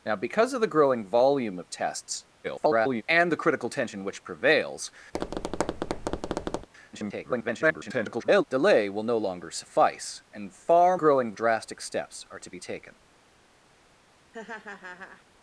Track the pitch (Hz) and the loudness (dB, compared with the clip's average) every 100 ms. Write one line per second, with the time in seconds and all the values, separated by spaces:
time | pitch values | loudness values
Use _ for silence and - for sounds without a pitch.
0 | 110 104 120 - 254 262 214 151 139 120 | -2 -4 -2 0 0 2 2 4 4 4
1 | 95 120 131 143 113 90 82 - 85 - | 2 4 6 4 -2 -6 -10 -4 -4 -4
2 | - - - _ - 67 151 113 113 120 | -10 -12 -12 _ -8 0 2 4 2 0
3 | - 165 175 151 165 135 120 - 113 101 | 2 2 4 2 2 0 -4 -4 -4 -4
4 | 98 - - 82 123 147 76 69 - - | -8 -8 -14 0 4 4 2 -8 -14 -16
5 | - - - - - - - - - - | -10 -8 -6 -6 -6 -2 -2 -2 -6 -4
6 | - - - - - - - - - - | -6 -6 -6 -6 -6 -10 -12 -20 -20 -10
7 | 107 101 - 123 113 110 160 156 - 123 | -8 -8 -4 -4 -4 0 0 0 -6 -4
8 | 104 113 - 196 151 131 185 147 101 101 | -4 -4 2 2 2 2 4 4 2 -2
9 | 110 117 104 90 82 - - - 120 73 | 0 0 0 -6 -10 -12 -4 2 2 0
10 | - - _ 110 101 - - 170 180 185 | -14 -14 _ -14 -14 -10 4 6 6 4
11 | 151 135 117 98 113 110 - - - 104 | 4 4 2 -2 0 0 -4 -14 -6 -6
12 | 73 - - 92 - 90 - 92 - _ | -6 -14 -18 -18 -16 -16 -12 -12 -12 _
13 | _ _ _ _ _ _ _ _ _ _ | _ _ _ _ _ _ _ _ _ _
14 | _ _ _ 226 214 208 208 196 185 180 | _ _ _ -18 -14 -16 -16 -18 -18 -18
15 | 185 180 _ _ | -20 -20 _ _